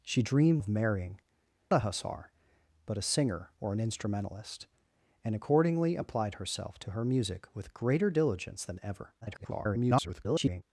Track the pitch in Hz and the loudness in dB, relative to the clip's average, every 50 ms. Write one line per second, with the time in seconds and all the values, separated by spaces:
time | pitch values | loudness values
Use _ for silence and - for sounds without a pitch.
0 | _ - - 131 113 - 135 139 151 165 165 151 98 98 104 107 113 110 104 95 | _ 0 0 0 2 4 4 6 6 6 4 4 2 0 0 2 2 2 0 0
1 | 90 90 92 - _ _ _ _ _ _ _ _ _ _ 196 151 110 104 - - | -2 -6 -8 -14 _ _ _ _ _ _ _ _ _ _ 2 2 2 0 -4 -4
2 | - - - - - - _ _ _ _ _ _ _ _ _ _ _ - 107 101 | -6 -8 -8 -8 -14 -20 _ _ _ _ _ _ _ _ _ _ _ -6 -6 -4
3 | 95 - - 156 143 123 90 82 95 - _ _ - 101 101 110 113 113 110 - | -2 0 2 2 2 2 0 -2 -6 -12 _ _ -4 -2 -2 0 -2 -2 -4 -4
4 | - 107 104 101 101 - - 101 107 - - - - _ _ _ _ _ _ _ | -4 -2 -2 -2 -4 -6 -8 -12 -14 -14 -14 -16 -16 _ _ _ _ _ _ _
5 | _ _ _ _ _ 113 107 107 - - 147 156 165 170 165 165 170 165 175 - | _ _ _ _ _ -4 -4 -4 2 4 6 6 6 4 2 2 0 0 0 -2
6 | - - - 117 107 104 - - 95 - - - 92 - - - - 110 92 113 | -6 -4 -2 -2 -2 -2 -4 -6 -8 -8 -6 -6 -8 -10 -12 -12 -12 -8 -4 -2
7 | 117 123 131 131 110 107 92 87 - _ _ 107 95 - _ - 117 123 135 160 | 0 2 2 2 2 0 -4 -8 -12 _ _ -12 -12 -10 _ -2 2 2 2 4
8 | 208 208 160 156 160 139 98 90 - - 98 - - - 90 90 - 104 98 - | 2 2 4 4 2 2 2 -2 -6 -10 -10 -12 -10 -10 -10 -8 -8 -8 -8 -8
9 | - - _ _ - - - - - - - - - 107 101 117 120 123 120 135 | -10 -16 _ _ -12 -12 -12 -12 -8 -8 -6 -2 0 2 2 4 4 4 4 4
10 | - - 87 - - 98 147 165 - 131 90 92 - _ | 2 0 -8 -6 -2 0 0 2 2 0 0 -2 -10 _